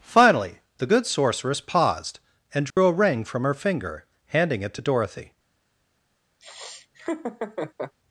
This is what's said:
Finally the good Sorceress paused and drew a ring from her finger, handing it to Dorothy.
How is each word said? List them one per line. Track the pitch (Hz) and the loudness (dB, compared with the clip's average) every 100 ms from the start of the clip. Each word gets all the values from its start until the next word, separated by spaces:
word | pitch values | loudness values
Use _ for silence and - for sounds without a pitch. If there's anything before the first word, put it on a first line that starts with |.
Finally | - 226 240 143 95 - _ _ | 4 6 6 6 -2 -10 _ _
the | 123 | 0
good | 226 233 | 0 0
Sorceress | - 131 - 131 143 | 0 0 0 -4 -6
paused | - 180 139 80 - - _ _ _ | -2 2 2 0 -10 -16 _ _ _
and | 143 143 | -4 -2
drew | - 185 | 2 2
a | |
ring | 170 202 120 | 4 0 0
from | 107 123 | -4 -4
her | 135 | -2
finger, | 143 202 170 90 76 _ _ _ | -2 -2 -2 -6 -12 _ _ _
handing | 151 170 113 | 0 0 -2
it | 98 | -4
to | - | -6
Dorothy. | 123 127 104 - - _ _ _ _ _ _ _ _ _ _ _ - - - - _ _ - 320 240 - 214 - 156 - 139 _ _ | 0 0 0 -6 -20 _ _ _ _ _ _ _ _ _ _ _ -20 -18 -18 -18 _ _ -8 -6 -8 -8 -10 -8 -10 -8 -12 _ _